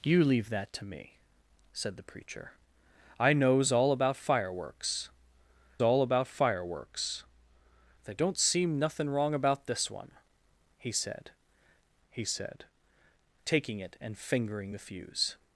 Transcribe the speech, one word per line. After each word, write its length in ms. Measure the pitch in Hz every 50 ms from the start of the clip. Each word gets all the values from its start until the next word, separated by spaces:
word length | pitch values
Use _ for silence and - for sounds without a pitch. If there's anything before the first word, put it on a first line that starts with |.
| -
"You 200 | 147 170 180 160
leave 260 | 139 131 117 104 110
that 240 | 117 98 98 - -
to 120 | - 104
me," 320 | 101 90 73 - - _ _ _ _ _ _ _ _ _ _ _ _ _
said 220 | - - 110 92
the 80 | 87 -
preacher; 480 | - - - - - - - - - - _ _ _ _ _ _ _ _ _ - - - -
"I 140 | 117 139 151
knows 380 | 147 135 131 131 135 135 -
all 200 | 127 120 127 143
about 260 | 139 127 131 131 135
fireworks 920 | - - - 139 120 98 92 90 90 80 71 - _ - - - - - - _ _ _ _ _ _ _ _ _ _ _ _ _ -
all 200 | 123 113 123 139
about 260 | 131 120 131 127 131 -
fireworks. 960 | - - 143 120 101 90 90 87 85 71 - _ - - - - - - - _ _ _ _ _ _ _ _ _ _ _ _ _ _ _ _
There 80 | - 104
don't 220 | - 156 190 185
seem 420 | - - - - 175 180 170 156 139
nothing 300 | 151 156 - - 151 143
wrong 240 | 139 143 147 147 151
about 320 | 143 135 139 139 139 _
this 240 | - 117 - - -
one," 220 | 104 - - - - - _ _ _ _ _ _ _ _ _ _ _
he 140 | _ - 123
said 380 | 104 - - 101 - - - - _ _ _ _ _ _ _ _ _ _ _ _ _ _ _ _
he 140 | _ - 107
said, 400 | - - - 95 - - - - _ _ _ _ _ _ _ _ _ _ _ _ _ _ _ _
taking 340 | - 165 151 - - 110 101
it 160 | 95 85 - -
and 180 | - 117 107
fingering 560 | - - - 139 127 117 104 107 104 98 98
the 60 | 101 98
fuse. 580 | - - 98 90 65 - - - - - - _ _ _ _